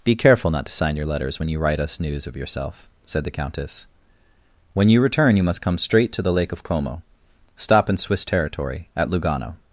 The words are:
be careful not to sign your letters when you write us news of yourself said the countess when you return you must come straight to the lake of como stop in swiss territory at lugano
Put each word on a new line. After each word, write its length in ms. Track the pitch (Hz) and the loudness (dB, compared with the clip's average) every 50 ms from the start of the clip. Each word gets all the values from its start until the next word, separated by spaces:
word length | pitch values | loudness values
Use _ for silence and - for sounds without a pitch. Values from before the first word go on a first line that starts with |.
| _ | _
be 120 | 120 117 | 0 0
careful 360 | 117 - 139 127 - - 87 | 6 6 6 6 6 4 -2
not 140 | 80 71 60 | -2 -2 -4
to 60 | - | -4
sign 240 | - - 85 78 76 | -4 -2 0 0 0
your 100 | 76 76 | -2 -2
letters 340 | 76 76 71 65 67 - | -2 -2 -2 -4 -6 -4
when 120 | - 80 80 | -4 -4 -4
you 100 | 78 78 | -2 0
write 200 | 80 76 76 73 | 0 0 0 0
us 200 | 73 73 - - | -2 -6 -4 -6
news 260 | 87 76 71 71 - | -4 -4 -4 -6 -6
of 120 | 71 64 | -8 -8
yourself 500 | 67 67 - - 67 67 - - - - - _ _ _ | -10 -8 -6 -6 -6 -6 -8 -10 -14 -20 -20 _ _ _
said 180 | - - 78 71 | -4 -4 -4 -4
the 80 | 73 | -4
countess 560 | - - 71 71 - - 73 - - - - - _ _ _ _ _ _ _ _ _ _ _ _ _ _ _ _ _ | -6 -6 -6 -6 -6 -8 -8 -8 -10 -14 -14 -18 _ _ _ _ _ _ _ _ _ _ _ _ _ _ _ _ _
when 160 | 95 101 107 | 2 4 6
you 120 | 113 120 | 6 6
return 360 | 127 131 - - 156 131 107 | 4 2 2 2 4 4 4
you 60 | 98 90 | 4 2
must 180 | 87 85 - | 2 0 0
come 160 | - 92 87 | -2 -2 -2
straight 360 | 85 - - - 110 117 - - | -2 0 2 4 4 4 2 -2
to 80 | - | -4
the 120 | 90 92 87 | -2 0 2
lake 180 | 90 87 82 | 0 0 -2
of 120 | 87 - - | -6 -12 -6
como 400 | - 90 78 71 64 65 82 - _ _ _ _ _ _ _ _ _ _ | -4 -2 -2 -2 -4 -8 -10 -14 _ _ _ _ _ _ _ _ _ _
stop 320 | - - - 110 107 101 - | -8 2 4 4 4 6 4
in 80 | 101 | -2
swiss 260 | 90 - - 101 - - | -2 0 -2 -2 -2 0
territory 680 | - - 90 78 73 - - 71 65 67 82 87 _ _ | 0 0 0 0 -2 -4 -6 -6 -6 -6 -8 -12 _ _
at 140 | 80 82 - | -4 -2 0
lugano 460 | 92 87 80 82 73 67 55 57 82 - _ _ | 0 -2 0 0 -2 -2 -6 -8 -12 -16 _ _